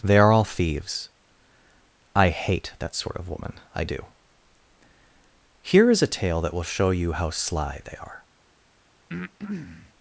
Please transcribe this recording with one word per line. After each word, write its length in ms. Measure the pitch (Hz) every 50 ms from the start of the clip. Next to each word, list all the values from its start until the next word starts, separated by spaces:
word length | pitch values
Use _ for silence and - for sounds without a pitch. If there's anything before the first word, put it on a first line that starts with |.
| -
They 140 | 98 101
are 140 | 104 104 107
all 140 | 110 110 107
thieves; 640 | - - - 90 82 73 69 - - - - - - _ _ _ _ _ _ _ _ _ _ _ _ _ _ _ _ _ _ _ _ _
I 140 | 101 98 90
hate 440 | 80 - - - 95 - - - - -
that 160 | - 82 -
sort 220 | - - - -
of 120 | - 87 87
woman, 240 | - - - - - - - _ _
I 80 | - 82
do. 220 | 76 71 - - - _ _ _ _ _ _ _ _ _ _ _ _ _ _ _ _ _ _ _ _ _ _ _ _ _ _ _ _ _ _
Here 300 | _ - - 185 226 247
is 100 | 233 196
a 60 | 156
tale 340 | - - - 107 90 82 82
that 140 | 82 82 -
will 160 | 87 85 -
show 180 | - - 98 95
you 220 | 92 90 87 85
how 180 | 78 80 85 80
sly 520 | 78 - - - 87 78 73 69 69 73 -
they 120 | - -
are. 200 | - - - - - _ _ _ _ _ _ _ _ _ _ _ _ _ _ _ _ _ _ 170 180 180 - _ _ 208 196 208 170 139 85 80 82 - - _ _